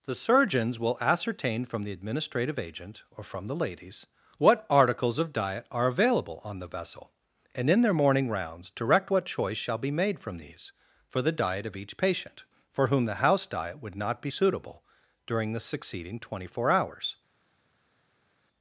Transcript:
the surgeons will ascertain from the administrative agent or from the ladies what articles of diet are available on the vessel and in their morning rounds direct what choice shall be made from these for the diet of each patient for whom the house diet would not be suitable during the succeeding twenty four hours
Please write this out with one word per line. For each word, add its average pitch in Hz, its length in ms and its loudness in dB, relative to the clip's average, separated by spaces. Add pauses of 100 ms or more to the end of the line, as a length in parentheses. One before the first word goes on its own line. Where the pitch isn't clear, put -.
the 131 100 -4
surgeons 131 640 2
will 117 200 0
ascertain 127 640 0
from 110 180 -6
the 104 80 -6
administrative 120 640 -4
agent 87 540 -10
or - 120 -14
from 98 220 -10
the 123 100 -4
ladies 98 520 -8 (320)
what 196 280 6
articles 123 520 4
of 160 140 -2
diet 101 360 -4
are 123 180 0
available 127 560 0
on 104 140 -8
the 90 100 -8
vessel - 440 -10 (420)
and 127 160 2
in 208 120 6
their 226 120 4
morning 139 340 4
rounds 90 440 -6
direct 175 420 2
what 190 140 2
choice 104 320 -2
shall 113 220 -4
be 135 120 -4
made 180 300 -2
from 92 180 -8
these - 340 -14 (360)
for 131 120 0
the 139 120 2
diet 101 340 -2
of 101 80 -8
each 98 220 -12
patient - 480 -2 (260)
for 135 180 2
whom 127 180 4
the 104 100 -4
house 151 280 4
diet 92 380 -6
would 98 140 -10
not 104 260 -4
be 143 80 -4
suitable - 560 -2 (420)
during 113 280 -2
the 113 80 -4
succeeding 101 580 -8
twenty 92 280 -8
four 120 220 -2
hours 147 460 -2 (1400)